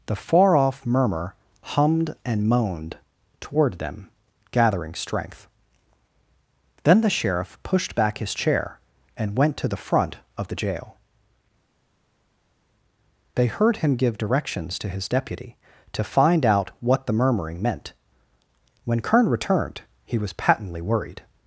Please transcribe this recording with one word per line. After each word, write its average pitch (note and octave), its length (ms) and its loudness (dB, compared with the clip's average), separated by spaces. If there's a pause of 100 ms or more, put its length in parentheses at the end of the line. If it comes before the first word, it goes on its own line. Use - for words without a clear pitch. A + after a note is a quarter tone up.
The E3+ 80 0
far F3+ 420 4
off C3+ 280 0
murmur G#2+ 500 0 (260)
hummed D#3+ 540 0 (100)
and G#2+ 220 0
moaned F#2+ 500 0 (420)
toward C3+ 400 -2
them, D#2+ 300 -10 (420)
gathering G2 440 2
strength. - 520 -8 (1400)
Then F#3 180 8
the A3 80 2
sheriff F#2 540 -2
pushed - 300 -2
back G#2+ 240 0
his - 160 -6
chair - 460 -2 (360)
and G#2+ 220 -2
went C#3+ 200 2
to - 100 -4
the G2+ 100 -4
front F#2 400 -2 (200)
of G2 100 -6
the - 80 -6
jail. - 420 -6 (2250)
They B2 140 2
heard G#3+ 300 0
him C#3+ 180 2
give A#2+ 220 0
directions G#2 640 -4
to - 80 -6
his F#2+ 200 -6
deputy - 480 -4 (360)
to A2 120 -4
find D3+ 420 4
out G2+ 240 2 (100)
what B2 260 0
the A#2 60 -2
murmuring G#2 480 0
meant. G2 340 -4 (880)
When A#2 160 0
Kern A3+ 280 2
returned B2 540 -2 (220)
he - 140 -4
was G#2 140 -4
patently F2+ 480 -2
worried. F2+ 420 -4 (240)